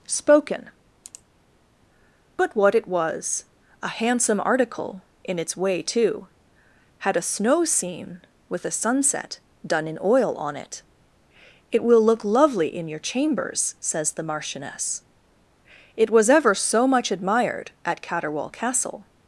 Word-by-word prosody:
Spoken 295 0 +2 1.6
But 370 -1 0
what 200 -1 +4
it 225 - +2
was 170 -3 -2 0.4
a - - -4
handsome 230 -3 +1
article 235 -4 -1 0.2
in 185 -2 -5
its 165 - -4
way, 185 -1 -1
too, 415 - -1 0.7
had 195 -1 -1
a 170 - 0
snow 255 - +2
scene 180 - -1 0.3
with 180 - -7
a - - -4
sunset 270 +5 0 0.3
done 160 -2 -1
in 160 - -9
oil 265 - +3
on - - -7
it. - - -12 0.9
"It 235 - +2
will 235 -1 +6
look 225 +1 +2
lovely 230 - +3
in 170 -2 -8
your 155 0 -9
chambers," 285 - -1
says 155 -2 -1
the 170 - -8
Marchioness; 155 -1 -5 0.9
"it 225 0 +2
was 225 +1 +6
ever 305 -7 +6
so 220 +5 +2
much 255 -3 +2
admired 215 - -1
at - - -3
Catterwall 150 -5 -5
Castle!" 250 +2 -2
220 Hz, 135 wpm, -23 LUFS, 180-255 Hz, 1.6 s, will